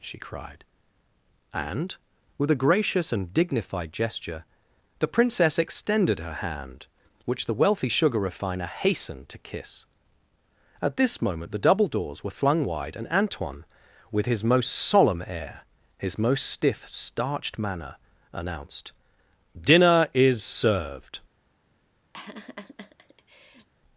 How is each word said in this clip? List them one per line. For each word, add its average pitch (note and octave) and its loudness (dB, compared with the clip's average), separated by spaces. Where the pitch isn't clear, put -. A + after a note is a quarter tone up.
she - -12
cried. D2 -12
And, G2+ -4
with C#3+ 2
a C3+ 2
gracious F3 2
and F#2+ -2
dignified G#2 -2
gesture, F#2+ -4
the D#3 0
Princess A3+ 4
extended D#3 2
her E2 -8
hand, C#2 -8
which B2 -2
the A#2 -2
wealthy D3+ 2
sugar B2 2
refiner F#2 -4
hastened - -4
to - -12
kiss. - -12
At - -2
this B3+ 2
moment F2 -2
the G#2+ -4
double F#3 4
doors E2+ -4
were G2 -4
flung D3 2
wide, D#2 -4
and A#2 -8
Antoine, F#2 -2
with G#2 0
his A2+ 0
most B2+ 4
solemn G#2+ 4
air, E2 -10
his F#2+ -4
most B2 0
stiff - 0
starched - -6
manner, F2+ -6
announced: F2 -6
"Dinner E3 6
is C3 4
served!" E2+ 0